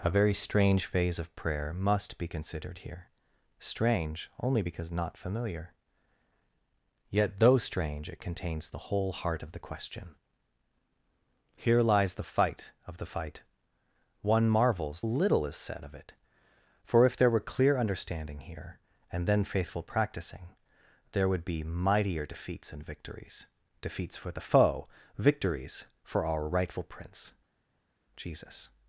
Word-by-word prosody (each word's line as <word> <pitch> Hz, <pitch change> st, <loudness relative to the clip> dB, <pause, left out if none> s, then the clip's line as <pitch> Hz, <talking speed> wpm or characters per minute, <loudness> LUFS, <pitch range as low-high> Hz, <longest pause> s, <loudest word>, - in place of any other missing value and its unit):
A 85 Hz, -, +3 dB
very 100 Hz, +2 st, +5 dB
strange 100 Hz, -1 st, +4 dB
phase 90 Hz, -2 st, +1 dB
of 85 Hz, 0 st, -8 dB
prayer 75 Hz, -1 st, -3 dB
must 100 Hz, +3 st, +1 dB
be 85 Hz, -, -4 dB
considered 80 Hz, +2 st, -7 dB
here. 90 Hz, -1 st, -13 dB, 0.5 s
Strange 90 Hz, -9 st, 0 dB
only 125 Hz, -4 st, +1 dB
because 85 Hz, -2 st, -6 dB
not 85 Hz, -1 st, -4 dB
familiar. 90 Hz, -4 st, -6 dB, 1.4 s
Yet 105 Hz, 0 st, +1 dB
though 125 Hz, +3 st, +9 dB
strange 75 Hz, -9 st, -2 dB
it 90 Hz, -, -12 dB
contains 85 Hz, -3 st, -4 dB
the -, -, -11 dB
whole 100 Hz, -1 st, 0 dB
heart 85 Hz, -3 st, -3 dB
of 75 Hz, -, -12 dB
the -, -, -10 dB
question. 85 Hz, -4 st, -10 dB, 1.4 s
Here 120 Hz, +1 st, +4 dB
lies 100 Hz, -5 st, +4 dB
the -, -, -7 dB
fight -, -, 0 dB, 0.2 s
of -, -, -11 dB
the -, -, -8 dB
fight. -, -, -7 dB, 0.8 s
One 110 Hz, +2 st, +4 dB
marvels 100 Hz, -9 st, +2 dB
little 120 Hz, -, +2 dB
is 70 Hz, -, -5 dB
said -, -, -3 dB
of 70 Hz, +1 st, -15 dB
it. 75 Hz, -, -16 dB, 0.7 s
For 120 Hz, +2 st, +7 dB
if 130 Hz, -, +2 dB
there 125 Hz, -1 st, +6 dB
were 115 Hz, -1 st, +3 dB
clear 135 Hz, +6 st, +3 dB
understanding 85 Hz, -9 st, -3 dB
here, -, -, -14 dB, 0.3 s
and 85 Hz, 0 st, -3 dB
then 105 Hz, 0 st, +3 dB
faithful 90 Hz, -3 st, -3 dB
practicing, 90 Hz, -3 st, -3 dB, 0.6 s
there 95 Hz, -1 st, +2 dB
would 90 Hz, -3 st, -1 dB
be 80 Hz, -4 st, -3 dB
mightier 90 Hz, 0 st, +1 dB
defeats -, -, -9 dB
and 75 Hz, 0 st, -11 dB
victories: -, -, -9 dB, 0.3 s
defeats -, -, -5 dB
for -, -, -8 dB
the -, -, -9 dB
foe; -, -, +5 dB, 0.3 s
victories 95 Hz, -, +1 dB, 0.2 s
for -, -, -1 dB
our 80 Hz, -1 st, -1 dB
rightful 90 Hz, +2 st, -1 dB
prince, -, -, -9 dB, 0.9 s
Jesus. 80 Hz, -3 st, -6 dB
90 Hz, 140 wpm, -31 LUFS, 80-105 Hz, 1.4 s, though